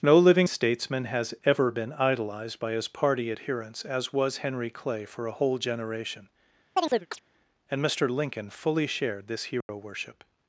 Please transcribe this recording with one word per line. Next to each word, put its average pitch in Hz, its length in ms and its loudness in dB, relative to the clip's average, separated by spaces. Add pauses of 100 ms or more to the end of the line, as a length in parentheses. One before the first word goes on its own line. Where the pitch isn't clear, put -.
No 147 140 10
living 180 320 8
Statesman 123 640 0
has 117 260 -4 (140)
ever 135 240 6
been 117 240 -6
idolized 117 640 -2
by 113 140 -4
his 113 140 -2
party 127 460 0
adherents 113 540 -6
as 131 280 -4
was 135 260 0
Henry 127 300 -4
Clay 113 360 -6
for 117 200 -10
a 113 60 -4
whole 127 260 0
generation, 113 680 -6 (1400)
and 139 100 0
Mister 147 280 0
Lincoln 123 400 -4
fully 156 360 -2
shared 104 440 -6
this 113 160 -6
hero 113 320 -6
worship. 101 480 -12 (240)